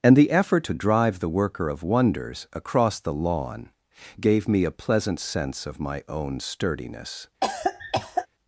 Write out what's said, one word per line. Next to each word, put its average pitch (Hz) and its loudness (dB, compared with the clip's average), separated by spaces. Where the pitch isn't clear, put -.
And 127 10
the 147 6
effort 175 2
to - -4
drive 107 2
the 87 -2
worker 90 -2
of 73 -6
wonders 82 0
across 113 0
the 80 -6
lawn 73 -4
gave 107 4
me 101 4
a 78 0
pleasant 104 -2
sense - -6
of 73 -10
my 71 -6
own 69 -6
sturdiness. - -8